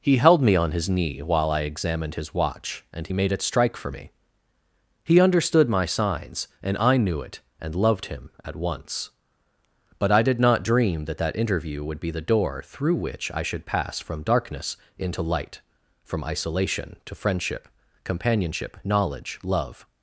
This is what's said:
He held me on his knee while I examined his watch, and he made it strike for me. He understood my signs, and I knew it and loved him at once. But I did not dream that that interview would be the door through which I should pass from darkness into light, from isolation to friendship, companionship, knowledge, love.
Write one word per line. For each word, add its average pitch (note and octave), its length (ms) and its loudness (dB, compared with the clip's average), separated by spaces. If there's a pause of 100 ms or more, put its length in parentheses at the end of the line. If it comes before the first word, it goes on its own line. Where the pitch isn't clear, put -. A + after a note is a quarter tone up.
He C#3 140 4
held D#3 240 6
me A2 140 6
on E2+ 160 2
his E2 180 -2
knee E2+ 320 0
while D#2 300 0
I D2+ 100 0
examined D#2+ 540 -4
his D#2 180 -8
watch, - 580 -4
and E2 140 -8
he - 80 -6
made F#2 220 0
it F#2+ 80 -4
strike A#2+ 340 0
for - 160 -8
me. - 220 -14 (880)
He E3+ 160 6
understood F3 500 6
my F#2+ 180 2
signs, F2+ 600 -2 (160)
and G2 160 -2
I B2+ 180 4
knew F2+ 240 2
it - 200 -14 (200)
and D#2+ 140 -6
loved G#2+ 300 2
him - 260 -12 (140)
at D2+ 100 -10
once. - 560 -6 (880)
But G2+ 140 2
I A2 100 6
did B2 160 2
not B2 240 4
dream G2+ 440 2
that D#2 120 -6
that E2 160 -2
interview D#2+ 480 -2
would D2+ 160 -6
be E2 140 -4
the D#2+ 80 -4
door D2+ 440 0
through D#3 300 -2
which - 400 -6
I - 80 -2
should - 240 -6
pass - 320 -4
from D#2+ 240 -6
darkness A2+ 540 -2 (200)
into F2+ 260 -4
light, - 380 -4 (440)
from D#2+ 180 -4
isolation D#2 840 -4
to - 120 -12
friendship, F#2 500 -2 (380)
companionship, F#2+ 800 -2
knowledge, G2 580 -2
love. D#2+ 460 -4 (140)